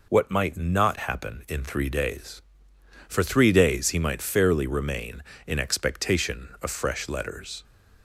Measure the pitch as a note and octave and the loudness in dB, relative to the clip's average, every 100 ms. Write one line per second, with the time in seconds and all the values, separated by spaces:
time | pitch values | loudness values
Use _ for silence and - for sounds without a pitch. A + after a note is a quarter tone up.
0 | _ - - G2 G2 - E2+ F#2 G#2+ - | _ 2 4 0 0 -2 0 4 2 2
1 | - B1 G#1 A#1+ - D2 C2+ C#2+ C#2 C#2+ | -6 -6 -8 -12 -8 -6 -4 -2 0 0
2 | C2+ - - - _ _ _ _ - - | -2 -4 -14 -18 _ _ _ _ -20 -20
3 | - - F2 C3+ A#2+ F#2 E2 B1+ - E2+ | -4 -2 2 4 6 8 6 4 0 0
4 | D#2+ C2+ - G#2 F#2 D#2 C2 C#2 C#2+ B1+ | 0 -2 -2 2 4 4 0 -2 -2 -4
5 | A#1 C2+ - - - D2 C2 - C2+ - | -8 -14 -16 -18 -6 -4 -2 -2 -2 -4
6 | - F2 - A1 B1+ - - - C2+ A#1+ | 0 0 0 -6 -12 -10 -8 -4 -4 -4
7 | - C#2 - - - - - _ _ - | -6 -6 -6 -10 -14 -16 -18 _ _ -20